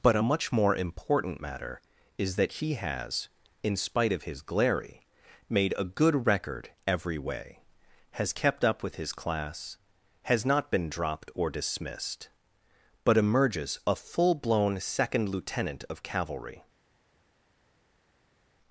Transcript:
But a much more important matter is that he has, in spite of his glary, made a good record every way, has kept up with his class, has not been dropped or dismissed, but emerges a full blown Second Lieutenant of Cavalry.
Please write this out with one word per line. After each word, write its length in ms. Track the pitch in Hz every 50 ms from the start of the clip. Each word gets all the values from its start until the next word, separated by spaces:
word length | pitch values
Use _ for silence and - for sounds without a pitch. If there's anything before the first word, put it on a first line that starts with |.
But 140 | - 123 107
a 80 | 107
much 320 | 110 117 147 160 - -
more 240 | 123 113 104 98 -
important 640 | - 90 87 - - - - 147 135 - 92 80 -
matter 420 | - 73 67 - - 60 - - _ _ _ _ _ _ _
is 180 | - 101 95 90
that 180 | 104 98 - -
he 200 | - 151 156 151
has, 540 | 104 98 80 67 64 58 57 - - - - _ _ _ _ _ _ -
in 120 | 107 101
spite 360 | 95 - - _ 120 117 110
of 120 | 95 78 -
his 180 | 85 73 73
glary, 600 | - - 85 98 120 127 101 69 - - - - _ _ _ _ _ - - - _
made 260 | _ 110 101 98 95 -
a 60 | - 98
good 420 | 90 - - 151 165 151 139 117
record 440 | 110 101 95 - - 65 58 - - _ _ _
every 320 | 98 92 87 - 87 82
way, 420 | 76 67 71 67 55 53 - - - _ - _ _ _ _ - _ _ _
has 220 | - - 107 -
kept 340 | - - - 143 - - -
up 180 | 110 110 - -
with 120 | 90 -
his 180 | - 80 - -
class, 640 | - - 87 80 78 76 73 78 - - - - _ _ _ _ _ _ _ _ _ _
has 220 | - 127 110 107
not 260 | 131 143 147 143 _
been 180 | - 95 85 78
dropped 420 | - 85 85 78 76 - - - -
or 140 | 87 85 80
dismissed, 800 | 73 78 - - - - 78 69 58 - - - - _ - - _ _ _ _ _ _ _ _ _ _ _ _ _ _ _
but 120 | 120 110
emerges 640 | 110 104 104 110 131 139 127 95 82 73 - - - _
a 100 | - 95
full 400 | - - - - - 175 180 170
blown 440 | 143 - 117 113 107 104 101 101 92
Second 500 | - - - - 127 - - 120 107 98
Lieutenant 540 | 95 95 - - - 127 107 82 71 - - -
of 140 | 82 - -
Cavalry. 600 | - - 95 87 76 73 65 57 62 - - - _ _ _ _ _ _ _ _ _ _ _ _ _ _ _ _ _ _ _ _ _ _ _ _ _ _ _ _ _ _ _ _ _ _ _ _ _ _ _ _ _